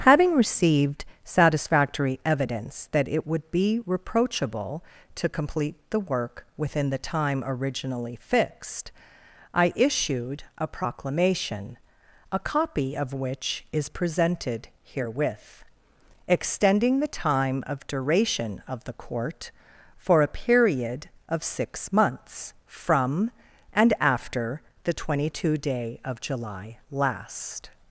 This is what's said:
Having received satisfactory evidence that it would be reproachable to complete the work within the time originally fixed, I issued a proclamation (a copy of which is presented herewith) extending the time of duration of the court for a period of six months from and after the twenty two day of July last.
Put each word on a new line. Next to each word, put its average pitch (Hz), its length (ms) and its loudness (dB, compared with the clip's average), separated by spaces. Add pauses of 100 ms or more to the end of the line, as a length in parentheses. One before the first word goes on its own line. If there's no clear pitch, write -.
Having 339 320 8
received 151 720 4 (180)
satisfactory 147 1000 2
evidence 131 680 -4
that 143 160 2
it 151 200 -4
would 156 240 -4
be 208 340 0
reproachable 160 960 -2 (300)
to - 160 -4
complete 151 460 -4 (160)
the 220 80 0
work 131 480 -4 (100)
within 147 320 -2
the 135 80 -2
time 143 480 -2
originally 127 720 -4
fixed, - 720 -2 (600)
I 175 220 4
issued 139 680 0 (160)
a 160 80 -2
proclamation 135 1120 -2 (540)
(a 190 80 -2
copy 165 580 -2
of 139 160 -4
which 131 580 -6
is 151 180 -2
presented 170 800 -2 (120)
herewith) 123 840 -4 (600)
extending 208 720 4
the 294 160 -2
time 135 520 0
of 139 180 -6
duration 139 840 0
of 123 180 -8
the 127 80 -8
court - 580 -6 (480)
for 160 240 6
a - 140 -2
period 156 720 2 (200)
of 160 140 -2
six - 500 -4
months 175 600 0 (120)
from 151 640 0 (420)
and 226 300 6
after 123 600 0 (200)
the 175 100 0
twenty 147 420 -2
two 156 220 0
day 127 460 -4
of 131 160 -6
July 110 580 -6 (120)
last. 131 800 -4 (200)